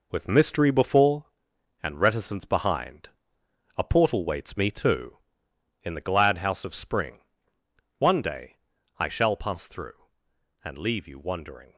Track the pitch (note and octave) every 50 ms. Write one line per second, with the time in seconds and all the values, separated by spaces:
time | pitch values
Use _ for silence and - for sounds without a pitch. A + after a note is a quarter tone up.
0 | _ _ - E2+ - - G2 C#3 D#3 - - - D3 C#3+ C3+ C3+ B2+ - - C#3
1 | C#3 C#3+ D3 D3+ - _ _ _ _ _ _ _ _ _ _ _ - D#2 D2 D2
2 | F2+ A2 G#2+ A2+ G2+ - G#2 F#2+ - - G2 E2+ - G2+ E2 C2 A#1+ C2 C2+ -
3 | - - _ _ _ _ _ _ _ _ _ _ _ _ _ - F#2+ _ - E3
4 | E3+ D#3 - G2+ E2+ E2 D2+ C#2+ - - - - G2 G2+ - - - C3+ F2 B1+
5 | B1 A#1 - _ _ _ _ _ _ _ _ _ _ _ _ _ _ F2+ E2 D2+
6 | - - F#2 G2+ G2+ G2+ G2 E2+ F#2 G2 F#2 - - F#2+ - - - - - G#2
7 | D#2+ C2 - _ _ _ _ _ _ _ _ _ _ _ _ _ _ _ _ _
8 | C#3 E3 F#3+ D#3+ - D#2 C#2+ C2 B1 - _ _ _ _ _ _ _ _ _ _
9 | D#2+ D2+ - - A#2 A2 G2+ - - G#2 F#2 D#2+ - - - - D2+ A1+ - _
10 | _ _ _ _ _ _ _ _ _ _ _ _ _ D#2 C#2 C#2 E2+ A2+ A#2+ G2+
11 | D#2+ - C2+ C#2 D2 F2+ F#2 E2+ D#2 D2+ C2 B1 C2 C2 _